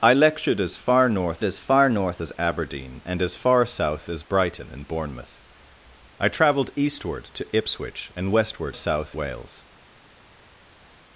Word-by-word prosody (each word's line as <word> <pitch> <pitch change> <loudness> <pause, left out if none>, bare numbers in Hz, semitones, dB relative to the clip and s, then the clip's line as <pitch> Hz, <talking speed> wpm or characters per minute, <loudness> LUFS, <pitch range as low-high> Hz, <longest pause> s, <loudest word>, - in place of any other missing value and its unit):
I 120 +3 +9
lectured 155 -3 +4
as 90 -4 -1
far 130 +1 +4
north 90 -7 -2
as 100 -4 -1
far 135 +1 +5
north 95 -7 -1
as 80 - -5
Aberdeen 65 -3 -4
and 90 0 -4
as 90 - 0
far 125 -1 +4
south 75 -10 -1
as 80 -2 -6
Brighton 95 -2 -1
and 70 +3 -13
Bournemouth; 75 -7 -8 0.8
I - - +4
travelled 145 -4 +3
eastward 145 +1 -1
to - - -7
Ipswich - - -2
and 95 +2 -4
westward 110 0 0
south - - -1
Wales. - - -8
95 Hz, 145 wpm, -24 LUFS, 85-125 Hz, 0.8 s, I